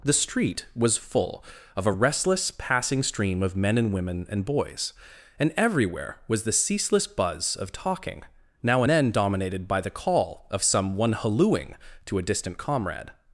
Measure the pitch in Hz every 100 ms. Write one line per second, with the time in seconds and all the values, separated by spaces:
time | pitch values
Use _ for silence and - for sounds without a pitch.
0 | 139 - - 254 175 - - 120 113 110
1 | - - 90 - - - - - 101 92
2 | 127 147 185 185 - - - 127 - 135
3 | 135 - 98 92 95 95 101 117 113 95
4 | 90 87 87 104 98 143 - - - -
5 | - - - - 151 - 226 170 98 82
6 | 69 - - 110 110 - - 202 - 202
7 | - - 90 82 - - 95 - 190 180
8 | - - - - _ _ 120 127 127 160
9 | 127 107 101 98 95 95 90 95 95 -
10 | - 175 - - - 98 - 110 98 95
11 | 117 110 113 107 208 120 67 - - -
12 | - 98 90 98 92 87 - 139 92 67
13 | - - _